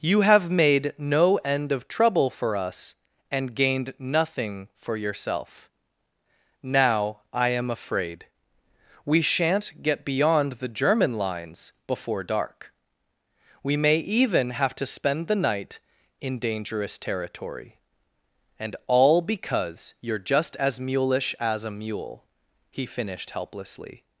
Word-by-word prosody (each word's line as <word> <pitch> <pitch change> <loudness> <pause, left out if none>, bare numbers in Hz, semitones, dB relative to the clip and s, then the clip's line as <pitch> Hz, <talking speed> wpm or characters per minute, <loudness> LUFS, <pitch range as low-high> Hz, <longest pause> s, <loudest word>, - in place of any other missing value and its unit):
"You 195 +6 +4
have 210 -3 +7
made 145 -5 +4
no 155 +6 +4
end 145 +1 -1
of 135 -2 -2
trouble 225 - +3
for 110 -4 -3
us, 90 -1 -2 0.4
and 135 -3 -3
gained 135 -1 +1
nothing 130 -8 -2
for 115 - -5
yourself! 105 -1 -5 0.9
Now 115 -6 +2
I 125 0 +2
am 125 0 -1
afraid 90 -7 -4 0.8
we 155 +3 +4
shan't 180 +5 +2
get 150 -1 -1
beyond 145 +1 +2
the 125 +1 -6
German 145 - +2
lines 90 -6 -5
before - - -4
dark. - - -5 0.9
We 140 +2 +1
may 150 +1 +5
even 195 - +2
have 135 +1 -1
to 140 - -2
spend 140 +4 0
the 215 - +2
night 105 - -2 0.4
in 130 -2 -5
dangerous 110 -2 -2
territory, 90 -2 -7 0.8
and 110 -1 -6
all 135 +7 +6
because 170 - -3
you're 115 -3 -3
just 140 - +1
as 135 -2 0
mulish 130 0 0
as, 110 -2 -1
a 110 - -5
mule," 105 +1 -8 0.4
he 135 - -5
finished 100 -7 -6
helplessly. - - -7
130 Hz, 125 wpm, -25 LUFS, 110-150 Hz, 0.9 s, have